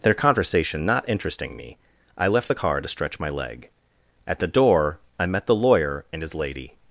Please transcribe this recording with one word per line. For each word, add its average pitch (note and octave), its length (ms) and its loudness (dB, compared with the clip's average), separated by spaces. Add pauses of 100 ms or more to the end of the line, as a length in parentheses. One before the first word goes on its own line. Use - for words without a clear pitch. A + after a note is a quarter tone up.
Their G#2+ 100 4
conversation F2+ 720 2
not A#2 220 0
interesting D#2+ 480 -4
me, A#1+ 220 -16 (400)
I F#2 100 0
left A2+ 220 0
the C3+ 80 0
car D2 280 0
to B1+ 80 -8
stretch - 300 -6
my D#2 100 -4
leg. B1+ 400 -8 (580)
At F#2+ 120 -4
the F#2 80 0
door E2+ 520 4 (200)
I F2 60 0
met F#2 220 -2
the A#2 80 6
lawyer E2+ 580 2
and E2 80 -8
his D#2+ 140 -8
lady. C#2 420 -8 (140)